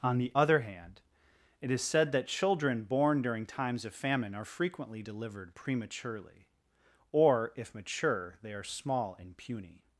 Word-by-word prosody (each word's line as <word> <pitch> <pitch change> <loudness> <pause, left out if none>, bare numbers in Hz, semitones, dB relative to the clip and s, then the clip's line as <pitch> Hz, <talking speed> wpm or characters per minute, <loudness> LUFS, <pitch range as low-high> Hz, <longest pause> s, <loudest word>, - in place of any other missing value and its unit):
On 125 -1 +3
the 125 0 0
other 150 +2 +7
hand, 95 -5 -13 0.6
it 130 - -5
is 130 -1 +1
said 155 +3 +4
that 130 -3 +1
children 145 - +2
born 140 +6 +4
during 115 -3 -2
times 125 -3 -3
of 110 - -9
famine 130 -7 -1
are 105 +1 -7
frequently 110 -9 -4
delivered 105 -4 -10
prematurely, 115 -4 -6 0.7
or, 135 -7 +6
if 115 -2 -10
mature, 90 -3 -2
they 110 -2 -11
are 100 - -8
small 115 -2 -3
and 90 0 -18
puny. 95 -6 -11
120 Hz, 155 wpm, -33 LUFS, 105-135 Hz, 0.7 s, other